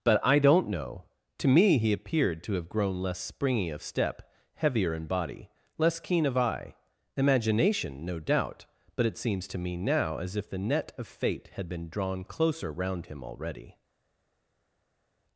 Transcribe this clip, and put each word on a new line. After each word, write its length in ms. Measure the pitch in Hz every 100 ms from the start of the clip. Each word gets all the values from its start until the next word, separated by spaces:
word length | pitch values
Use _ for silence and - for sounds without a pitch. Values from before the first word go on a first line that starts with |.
"But 160 | - 107
I 160 | 123 143
don't 280 | 139 170 -
know. 380 | 87 64 58 - _ _ -
To 100 | 135
me 300 | 135 208 139
he 160 | 110
appeared 500 | 101 - 160 110 82
to 100 | -
have 160 | 95 85
grown 340 | 107 101 92
less 160 | 92 90
springy 500 | - - 135 123 87
of 140 | 76
step, 500 | - - 90 - - _ _
heavier 420 | _ 151 123 90
in 100 | 80
body, 440 | 80 92 78 52 - _ _ -
less 220 | 160 -
keen 260 | - 175
of 100 | 147
eye. 400 | 127 120 65 50 - _ _ _
Imagination, 920 | - 139 131 110 107 170 208 78 67
no 140 | 87 85
doubt; 460 | 78 143 67 - - _ _
but 100 | -
it 120 | 113 -
seems 300 | 120 95 -
to 100 | 92
me 180 | 90 87
now 400 | 101 151 82 71
as 180 | 92
if 140 | 101 -
the 80 | 95
net 340 | 101 147 - -
of 80 |
fate 460 | 117 - 120 85 -
had 160 | - 87
been 180 | 85 85
drawn 360 | 104 95 92
closer 480 | 92 - 165 - 82
round 340 | 78 92 92
him 180 | 85 73
already. 540 | 60 57 82 60 57 _ _ _ _ _ _ _ _ _ _ _ _ _ _ _ _